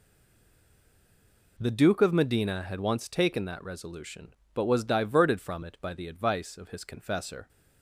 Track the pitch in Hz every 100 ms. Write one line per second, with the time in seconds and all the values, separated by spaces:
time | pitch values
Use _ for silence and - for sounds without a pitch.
0 | _ _ _ _ _ _ _ _ _ _
1 | _ _ _ _ _ _ 120 110 156 202
2 | 196 170 139 117 101 92 92 95 104 117
3 | - - 180 139 92 87 95 90 85 85
4 | 73 - - _ _ - 110 123 113 113
5 | 107 143 165 104 - 85 85 - 90 87
6 | 85 82 113 95 85 - 92 92 - -
7 | - 95 - 67 - _ _ _